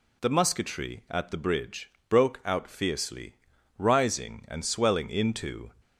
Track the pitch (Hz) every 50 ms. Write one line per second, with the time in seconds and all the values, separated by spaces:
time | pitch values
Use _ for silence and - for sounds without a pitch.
0 | _ _ _ _ - 120 135 170 180 - - - - - - - 67 62 60 55
1 | _ _ - 87 - - - 82 73 90 85 71 58 - - - - _ _ _
2 | _ _ 110 120 131 131 131 - _ 98 95 87 - - - - 98 90 76 69
3 | - - 60 64 60 50 _ _ _ _ _ _ _ _ _ - 92 110 127 139
4 | 131 113 - - 62 55 57 - - - - 82 82 - - - 117 113 101 85
5 | 71 - - 98 110 113 113 - - 71 60 55 58 57 - _ _ _ _